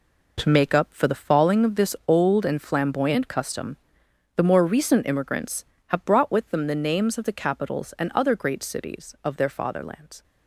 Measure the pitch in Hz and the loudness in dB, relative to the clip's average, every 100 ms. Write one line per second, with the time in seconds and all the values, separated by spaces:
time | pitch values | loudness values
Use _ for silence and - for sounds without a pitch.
0 | _ _ _ - - 151 143 147 - - | _ _ _ -4 2 4 4 2 0 -2
1 | 143 143 - 147 160 208 226 202 196 - | -2 -2 2 4 4 4 0 0 -2 -2
2 | - 165 180 208 175 147 - 147 143 135 | 2 4 4 2 0 -4 -2 -2 -2 0
3 | 139 151 262 - - - 95 143 _ _ | 0 0 -2 -6 -6 -10 -10 -14 _ _
4 | _ _ _ - 175 185 170 233 - 233 | _ _ _ 0 4 4 4 0 2 0
5 | - 139 139 - - - _ _ _ 180 | 2 -4 -4 -8 -6 -12 _ _ _ -6
6 | - 214 294 170 - 165 147 151 151 170 | 2 2 2 -2 -2 -4 -4 -2 -2 -2
7 | 220 226 220 - 147 139 139 139 - - | -2 -4 -8 -6 -6 -6 -6 -6 -8 -8
8 | 170 - 269 226 139 135 - - - - | -4 -2 0 -2 -4 -6 -8 -10 -10 -14
9 | - - 151 139 135 - 120 - 69 - | -18 -8 -8 -2 -4 -4 -8 -8 -12 -16
10 | 151 - _ _ | -20 -20 _ _